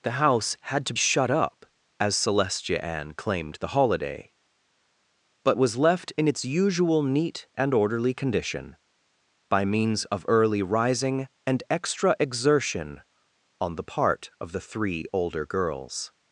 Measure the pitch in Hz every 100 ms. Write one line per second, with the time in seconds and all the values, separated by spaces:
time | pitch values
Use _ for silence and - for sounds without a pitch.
0 | 117 127 151 120 - - - 139 135 117
1 | - 147 123 151 - _ - _ _ _
2 | 104 - 117 101 95 - - 85 82 80
3 | 73 76 - 92 78 73 87 135 131 85
4 | 73 69 - _ _ _ _ _ _ _
5 | _ _ _ _ 135 107 131 113 160 175
6 | - - 156 - 127 156 196 175 175 160
7 | 139 139 165 - - - 139 123 104 117
8 | 123 127 135 101 - 69 69 - _ _
9 | _ _ _ _ _ 98 98 107 110 107
10 | - 101 - 113 110 104 92 110 120 123
11 | 131 135 135 _ - 131 - 170 - -
12 | 190 - 139 117 135 147 - 92 76 69
13 | _ _ _ _ _ _ 90 80 - -
14 | 117 - - _ 85 90 - 110 104 82
15 | - 98 87 80 76 95 87 67 65 -
16 | - _ _